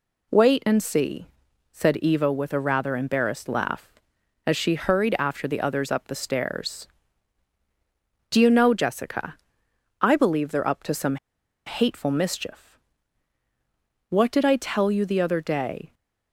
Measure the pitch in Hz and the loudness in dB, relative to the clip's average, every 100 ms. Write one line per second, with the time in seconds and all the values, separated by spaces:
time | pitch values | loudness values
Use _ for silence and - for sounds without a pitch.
0 | _ _ _ 202 240 277 - 214 - 151 | _ _ _ 4 6 4 2 0 0 -2
1 | 139 - - _ _ _ _ - 160 143 | -2 -6 -14 _ _ _ _ 0 0 2
2 | 160 156 143 139 143 143 139 135 135 127 | 0 2 0 -2 -4 -2 0 -2 -2 -4
3 | 135 135 117 113 - 120 - - _ _ | -2 -2 -2 -4 -4 -4 -2 -6 _ _
4 | _ _ _ _ - - - 160 - 190 | _ _ _ _ -2 0 0 -2 0 0
5 | 220 - 139 - 139 147 143 139 139 135 | 0 0 -2 -4 -6 -4 -2 -2 -2 -4
6 | - 143 - 131 - 50 - - - _ | -6 -10 -4 -4 -4 -6 -8 -12 -20 _
7 | _ _ _ _ _ _ _ _ _ _ | _ _ _ _ _ _ _ _ _ _
8 | _ _ _ 220 233 233 240 233 135 - | _ _ _ 4 6 6 4 4 -2 -4
9 | - - - - _ _ _ _ _ _ | -8 -8 -8 -16 _ _ _ _ _ _
10 | 202 302 214 156 147 151 - 139 - - | 2 4 2 0 -2 -2 -2 -4 -4 -2
11 | 143 139 _ _ _ _ - - 233 - | -2 -4 _ _ _ _ -16 -2 -2 0
12 | 143 143 180 - - - _ _ _ _ | -2 0 -2 -4 -10 -14 _ _ _ _
13 | _ _ _ _ _ _ _ _ _ _ | _ _ _ _ _ _ _ _ _ _
14 | _ 185 240 277 277 277 - 214 202 202 | _ 2 2 4 2 2 0 0 0 0
15 | 196 190 175 170 160 147 127 - - _ | 0 0 0 -2 -2 -2 -4 -8 -14 _
16 | _ _ _ | _ _ _